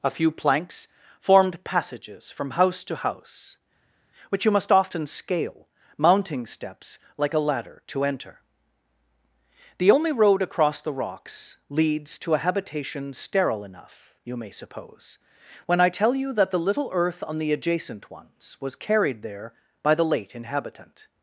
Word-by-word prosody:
A 135 - +2
few 160 -1 +2
planks 155 +2 0 0.3
formed 190 -3 +5
passages - - -4
from 140 -1 -6
house 185 +1 +3
to - - -4
house, - - -6 0.7
which 195 +2 -1
you 215 - +6
must 205 -2 +2
often 190 -5 +4
scale, 170 +3 -3 0.3
mounting 165 -5 +4
steps - - -7 0.2
like 145 +1 0
a 155 -1 +2
ladder 145 -2 -3
to 140 0 -2
enter. 140 -2 -5 1.4
The 185 +3 +7
only 315 +6 +6
road 205 -6 +5
across 150 -4 +1
the 155 - -5
rocks 135 - -6
leads 150 0 0
to 160 -2 +1
a - - -1
habitation 150 -7 -3
sterile 180 - +1
enough, 95 -2 -19
you 125 0 -8
may 110 -4 -9
suppose, - - -9 0.5
when 175 0 +2
I 180 0 +7
tell 210 +7 +2
you 270 0 -3
that 195 -3 +3
the 180 - +1
little 205 +11 -1
earth 175 -1 -1
on 155 0 -6
the 155 -1 0
adjacent 165 -9 -3
ones - - -13
was 135 -1 -5
carried 200 - +1
there 105 +3 -10 0.3
by 155 +1 +6
the 165 +1 +2
late 115 -11 -1
inhabitant. 140 - -8
160 Hz, 155 wpm, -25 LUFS, 140-190 Hz, 1.4 s, The